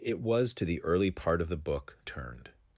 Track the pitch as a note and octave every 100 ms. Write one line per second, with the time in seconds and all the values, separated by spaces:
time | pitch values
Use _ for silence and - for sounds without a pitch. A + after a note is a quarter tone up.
0 | A2 F#2+ A2+ A#2 B2 - E2 E2+ D#2+ F2+
1 | G2 - - E2+ D#2+ D#2+ D2+ C#2 - -
2 | - - B1 A#1+ B1+ _ _